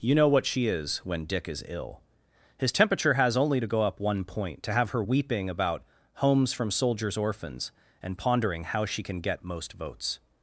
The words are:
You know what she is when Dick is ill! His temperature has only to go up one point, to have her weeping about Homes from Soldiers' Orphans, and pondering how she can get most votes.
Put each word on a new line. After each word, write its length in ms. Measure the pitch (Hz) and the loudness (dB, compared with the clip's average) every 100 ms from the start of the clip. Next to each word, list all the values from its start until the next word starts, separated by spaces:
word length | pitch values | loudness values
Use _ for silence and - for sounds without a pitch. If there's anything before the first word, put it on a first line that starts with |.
You 120 | 113 | 4
know 120 | 151 151 | 6 6
what 200 | 139 - | 6 2
she 180 | 131 | 0
is 320 | 117 87 73 - | 2 0 -2 -6
when 200 | - 85 | -4 -4
Dick 220 | 80 92 85 | -2 -4 -4
is 160 | 73 - | -8 -6
ill! 340 | 85 60 - _ _ _ _ _ _ | -6 -8 -12 _ _ _ _ _ _
His 140 | 127 | -2
temperature 420 | - 208 190 156 | 4 2 4 2
has 240 | 131 123 117 | 4 4 4
only 220 | 151 135 | 2 2
to 80 | 110 | 2
go 160 | 110 | 2
up 160 | 104 - | 2 0
one 240 | 104 101 | -2 0
point, 400 | 92 - 95 69 | -2 -4 -4 -6
to 100 | - | -2
have 160 | 110 113 | 0 0
her 140 | 123 | -2
weeping 480 | 101 131 139 110 95 | 0 0 0 -2 -2
about 340 | 87 90 82 - _ _ | -2 -2 -2 -10 _ _
Homes 380 | - 139 135 127 | 0 4 4 2
from 180 | - 110 | 0 -2
Soldiers' 460 | - 127 110 110 107 | 0 0 0 -2 -2
Orphans, 560 | 107 101 76 64 - _ _ _ | -2 -4 -10 -10 -12 _ _ _
and 160 | 95 92 | -10 -4
pondering 460 | 123 123 110 82 | 0 2 2 -2
how 220 | 82 110 | -4 -4
she 180 | 107 - | -2 -4
can 180 | 101 90 | -6 -4
get 220 | 95 87 | -4 -4
most 300 | 90 85 - | -6 -8 -8
votes. 480 | 87 78 60 - - _ _ | -10 -10 -8 -8 -8 _ _